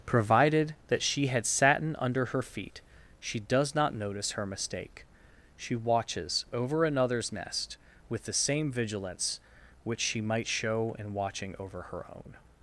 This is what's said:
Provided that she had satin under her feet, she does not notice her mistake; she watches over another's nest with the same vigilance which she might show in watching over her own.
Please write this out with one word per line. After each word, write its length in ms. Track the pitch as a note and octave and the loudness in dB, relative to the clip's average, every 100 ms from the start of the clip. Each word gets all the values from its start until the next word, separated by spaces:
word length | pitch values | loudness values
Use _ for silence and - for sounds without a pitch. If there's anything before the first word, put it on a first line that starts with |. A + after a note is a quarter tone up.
Provided 680 | - B2 G#2+ A2 D3+ D#3 D3+ - - | 4 2 6 8 8 6 2 -4 -2
that 140 | A#2 | 0
she 260 | - - C#3 | 2 0 0
had 180 | B2 | 0
satin 500 | - - C#3 D3+ D#3 - | 0 4 6 6 0 -2
under 260 | B2+ B2+ | 0 0
her 160 | B2 C3 | 0 -2
feet, 400 | - - G2 - - - - - | -4 -8 -10 -14 -20 -20 -20 -12
she 200 | - A#2+ | -6 -6
does 360 | G#2 B2+ C#3+ | 2 2 4
not 180 | D3 D3 | 2 2
notice 380 | A#2 G#2 G2+ - | 0 -4 -2 -4
her 140 | - | -4
mistake; 600 | G3 G3 - F#2+ - - - - - - - | -4 -4 -4 -6 -8 -16 -20 -20 -20 -20 -20
she 200 | - - | -14 -4
watches 720 | A#2+ A#2 A#2 A2 - D#2 - - | -2 2 2 2 -6 -2 -4 -2
over 320 | A#2+ B2+ D#3 | -4 0 2
another's 480 | D#3+ C#3 B2+ A#2+ - | 2 4 2 2 -2
nest 460 | G2+ - - - - - - - | -6 -6 -6 -6 -12 -18 -20 -6
with 160 | A#2 | -6
the 80 | - | -2
same 380 | - - D3 D3+ | 0 0 0 0
vigilance 680 | B2 A2+ G#2 F#2+ E2+ - - - - - - | -2 -2 -4 -6 -4 -4 -4 -12 -20 -20 -10
which 180 | A2+ A2+ | -6 -2
she 200 | - A2+ | -2 -2
might 260 | G#2+ A2+ A2 | 0 0 0
show 480 | - A2+ A2 A2+ A2+ | -2 0 0 -2 -4
in 140 | G#2 | -6
watching 420 | G2+ G2 - G2 E2+ | -4 -4 -4 -10 -8
over 260 | F#2+ F#2 - | -10 -10 -10
her 140 | F2 - | -10 -10
own. 240 | - - - - _ | -14 -16 -20 -20 _